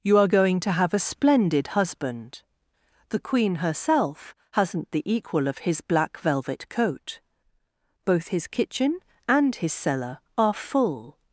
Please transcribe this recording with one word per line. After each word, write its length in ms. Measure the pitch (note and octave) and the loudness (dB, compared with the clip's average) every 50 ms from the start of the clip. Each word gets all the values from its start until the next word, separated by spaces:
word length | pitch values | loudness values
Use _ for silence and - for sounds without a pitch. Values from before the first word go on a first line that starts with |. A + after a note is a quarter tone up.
| _ | _
You 140 | G3+ G#3 | 4 6
are 100 | G3+ G3+ | 6 6
going 320 | F#3 F#3+ G3 F#3+ F#3+ F#3 F3+ | 6 4 4 4 4 2 0
to 100 | - G#3 | 0 0
have 220 | F3 E3+ F#3 E3+ - | 0 2 2 2 0
a 60 | G3+ | -2
splendid 680 | - - - _ - C#4+ C#4+ B3+ G#3 E3+ D#3 C#3+ C#3 | -4 -4 -4 _ 2 4 4 4 4 2 2 0 -2
husband; 760 | - - G3+ F#3+ - - _ D3 C3 A#2+ A#2 A2+ B2 - - _ _ _ _ _ _ _ _ _ _ _ _ _ _ | 0 0 -2 -2 -2 -4 _ -6 -6 -6 -6 -12 -14 -18 -20 _ _ _ _ _ _ _ _ _ _ _ _ _ _
the 100 | - - | -6 -6
queen 360 | _ - - B3 A3+ G3+ F3+ | _ 0 0 2 2 2 0
herself 800 | C#3+ F3+ E3 D#3 - - - D#4+ D4 G3+ C#3+ D3+ - - - - _ _ _ - | 0 -2 -2 -2 -2 0 2 2 2 2 -2 -4 -10 -18 -20 -20 _ _ _ 0
hasn't 380 | A3 G3 F3 - E3+ - _ | 0 0 0 -2 -6 -6 _
the 120 | - D#3 - | -4 -4 -2
equal 420 | - A3 A3+ - - - D#3 C3+ | 0 -2 -2 -2 -2 -2 0 0
of 120 | C#3 C3+ - | 0 -4 -2
his 220 | - F3+ D#3+ - | -2 -2 -2 -2
black 360 | _ - E3 D#3 D#3 - - | _ 0 2 2 2 0 -4
velvet 520 | - - E3 C#3+ C#3 - - C3 - - _ | -4 -2 0 0 0 -2 -6 -8 -10 -10 _
coat; 500 | - - A#3+ G3 C#3 - _ - - - _ _ _ _ _ _ _ _ _ _ _ _ _ _ _ _ _ | -2 0 0 0 -2 -6 _ -14 -14 -14 _ _ _ _ _ _ _ _ _ _ _ _ _ _ _ _ _
both 240 | F#3+ F#3 E3+ - - | 2 2 2 0 -2
his 180 | - E3+ - | -6 -6 -6
kitchen 520 | - - - A#3 _ - - C4 C#4+ E4 F#4 _ _ _ _ _ | -4 -4 -4 -4 _ -2 -2 0 0 0 -2 _ _ _ _ _
and 280 | - B3+ D4 D4 C4+ A#3 | 0 2 2 2 2 0
his 180 | - F3 D#3+ - | -2 -4 -4 -4
cellar 460 | - - E3 C#3 C3 B2 B2 B2+ - _ _ _ | -2 -2 -2 -2 -2 -4 -8 -10 -14 _ _ _
are 160 | - A3 G#3+ G#3 | 0 0 0 0
full. 680 | - - - - C#4 B3+ F#3 C#3+ A#2 A2 B2 _ _ _ _ | -4 -10 -2 0 0 0 0 -2 -6 -12 -18 _ _ _ _